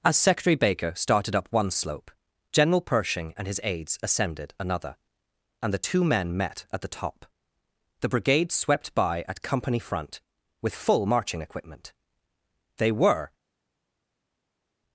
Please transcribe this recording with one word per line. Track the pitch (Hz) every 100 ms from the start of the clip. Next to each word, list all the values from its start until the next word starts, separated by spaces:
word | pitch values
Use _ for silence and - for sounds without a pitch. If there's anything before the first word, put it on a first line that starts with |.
As | 170 156
Secretary | - 175 190
Baker | 151 107 92 85
started | 85 - 107 101
up | 98 -
one | 113 101
slope, | - 78 73 - _ _ _ _
General | - 151 180
Pershing | - 120 95 90 80 -
and | 95
his | 98
aides | 107 85 78 -
ascended | 104 - 95 76 73 -
another, | 92 87 71 - _ _ _ _ _ _
and | 113
the | 95
two | - 180
men | 175 110 85 87
met | 90 - -
at | -
the | 95
top. | - 82 _ - _ _ _ _ _ _ _
The | 117
brigade | 120 - 143 170
swept | - - 143 -
by | - 90 85 -
at | -
company | - 131 - 120
front, | - 90 76 - _ _ _ _
with | 113
full | - - 165 101
marching | 120 104 85
equipment. | 78 - - 76 - _ _ _ _ _ _ _ _ -
They | 113
were | 110 190 87 73 _ _ _ _ _ _ _ _ _ _ _ _ _ _ _ _